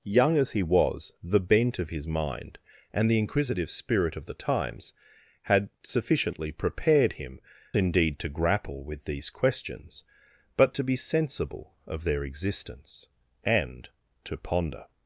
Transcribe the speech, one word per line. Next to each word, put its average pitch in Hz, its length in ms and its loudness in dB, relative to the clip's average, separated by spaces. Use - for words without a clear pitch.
Young 120 340 4
as 135 140 2
he 101 120 0
was, 78 480 2
the 92 160 2
bent 110 400 2
of 82 100 -4
his 78 180 -6
mind, 76 500 -4
and 110 160 2
the 113 100 4
inquisitive 110 500 0
spirit 90 460 0
of 73 100 -10
the - 80 -10
times, 82 600 -4
had 101 260 2
sufficiently 85 680 0
prepared - 640 2
him, 65 260 -10
indeed 87 440 4
to 78 100 -6
grapple 78 540 -2
with 73 220 -10
these 71 240 -6
questions, - 760 -4
but 135 160 6
to 139 100 -2
be 131 120 0
sensible - 800 -4
of 80 180 -6
their 73 200 0
existence, 69 840 -8
and 64 460 0
to - 140 -6
ponder. 82 500 -2